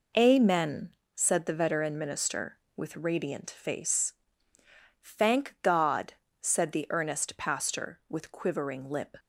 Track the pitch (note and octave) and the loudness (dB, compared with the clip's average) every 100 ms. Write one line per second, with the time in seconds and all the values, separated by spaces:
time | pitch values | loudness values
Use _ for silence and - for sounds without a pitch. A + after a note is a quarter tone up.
0 | _ - A#3+ C4+ G#3+ F3 D#3+ C#3 F3 _ | _ 6 8 8 6 4 0 -4 -10 _
1 | _ - - F3 E3+ D#3+ E3 D#3 D#3 D3+ | _ -4 0 2 0 -2 0 0 -2 -4
2 | D3 - - - - _ _ - D#3 - | -6 -4 -4 -4 -8 _ _ -10 -10 -6
3 | E3 E3+ C#3+ C#3+ - - - - - - | -2 -2 -4 -8 -12 -10 -6 -6 -2 -2
4 | - _ _ _ _ _ _ - _ _ | -2 _ _ _ _ _ _ -20 _ _
5 | - - G#3+ B3+ C#4 _ F#3+ E3+ D#3 A#2+ | -20 0 2 2 -2 _ 2 4 2 0
6 | F2 _ _ _ - - E3 D#3 - E3+ | -6 _ _ _ -2 0 0 -2 -2 -2
7 | D#3 D3 - - - C#3 - - - - | -2 -4 -6 -6 -4 -2 -4 -6 -10 -12
8 | _ D#3 - - F#3+ D#3+ C#3 C3+ C3+ C#3+ | _ -8 -8 -4 -4 -2 -4 -8 -6 -6
9 | - - | -6 -14